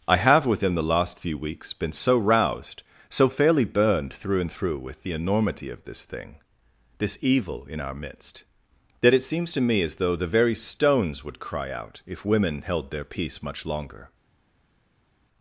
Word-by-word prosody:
I 90 - +6
have 140 - +6
within 100 -5 +1
the 80 - -1
last 85 +2 0
few 80 -3 -5
weeks 75 +1 -5
been 80 - -5
so 125 +9 +3
roused, 115 0 +1 0.3
so 135 - +4
fairly 145 0 +4
burned 100 -9 +1
through 95 -2 -2
and 85 -3 -4
through - - -4
with 65 0 -13
the 90 - -5
enormity 100 +7 -1
of - - -12
this - - -3
thing, - - -12 0.6
this - - -1
evil 130 -7 0
in 75 - -7
our 70 -2 -6
midst, 70 +1 -7 0.6
that 120 +1 +8
it 130 -1 +5
seems 170 +4 0
to 145 - -1
me 115 -5 +3
as 80 -1 -1
though 90 -2 0
the 90 +1 -3
very 115 +5 +3
stones 110 - +2
would 75 - -12
cry 70 -2 -6
out - - -10
if - - -11
women 100 -9 +1
held - - -4
their 75 -1 -6
peace - - -4
much - - -8
longer. 75 -3 -8
95 Hz, 185 wpm, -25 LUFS, 75-120 Hz, 0.6 s, that